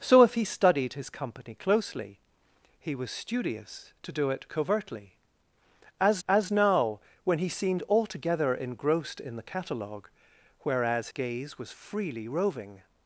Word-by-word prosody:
So, 255 -1 +11
if 240 -1 +5
he 230 -1 +1
studied 180 - +3
his 140 -1 -9
company 125 -3 -9
closely, 190 - 0 0.6
he 155 -4 -5
was 130 -3 -6
studious 170 - -5
to - - -10
do 140 -2 0
it 135 - -6
covertly; 155 - -2 0.9
as 195 -1 +4
as 200 0 +4
now, 185 - +4 0.2
when 175 -3 +3
he 185 +1 -1
seemed 185 0 -1
altogether 170 - +2
engrossed 140 +6 -2
in 120 -4 -10
the 115 - -9
catalogue, 105 - -7 0.5
whereas 120 -3 0
gaze 130 +1 -6
was - - -10
freely 155 - -6
roving. 120 - -3
145 Hz, 140 wpm, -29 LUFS, 120-195 Hz, 0.9 s, So